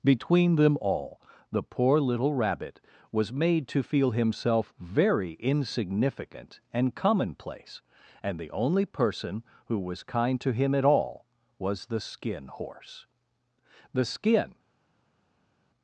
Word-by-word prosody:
Between 170 +6 +5
them 150 -1 +6
all 100 -2 -3 0.3
the - - 0
poor 130 +4 +3
little 130 +1 +1
Rabbit 120 -6 -2 0.3
was 110 +1 -1
made 160 0 +1
to 140 +1 0
feel 135 -1 +2
himself 115 -1 +1
very 90 -1 +1
insignificant 125 -3 -2
and 125 +1 0
commonplace, 195 - -2 0.4
and 95 -4 -4
the 80 -3 -10
only 180 - +1
person 110 - -2 0.2
who 115 -3 -2
was 90 -1 -7
kind 125 0 0
to 130 - +1
him 135 +4 +1
at 135 0 +2
all 145 -3 +3 0.3
was 100 +2 -4
the 115 -2 -3
Skin 65 - -7
Horse. - - -13 0.9
The 130 -1 +1
Skin 220 - +1
125 Hz, 125 wpm, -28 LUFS, 110-140 Hz, 0.9 s, them